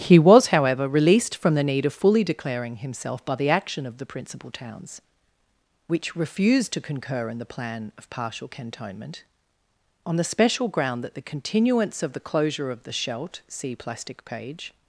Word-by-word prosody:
He 180 - +9
was 200 +10 +10
however 135 -4 +2
released 165 - +4
from 180 - +2
the 145 -1 +1
need 135 0 -1
of 145 - 0
fully 205 +7 +4
declaring 120 - -6
himself 130 0 -9
by 135 - -4
the 140 +2 0
action 165 -4 -1
of 120 -1 -13
the - - -10
principal - - -13
towns, - - -14 0.9
which 170 +2 -4
refused 200 - +1
to - - -3
concur 130 -5 -7
in 115 - -9
the 120 - -10
plan 115 -3 -10
of - - -22
partial 115 -4 -8
cantonment, 110 -5 -13 0.8
on 170 - -4
the 170 - +1
special 235 +7 +1
ground 130 -9 -3
that - - -11
the 140 - -12
continuance 215 - -1
of 160 -6 -5
the - - -8
closure 150 -4 -2
of 120 -2 -11
the - - -15
Scheldt 145 +8 -6
(see 130 -4 -9
plastic 120 +2 -12
page. 120 +7 -12
145 Hz, 175 wpm, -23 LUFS, 125-170 Hz, 0.9 s, was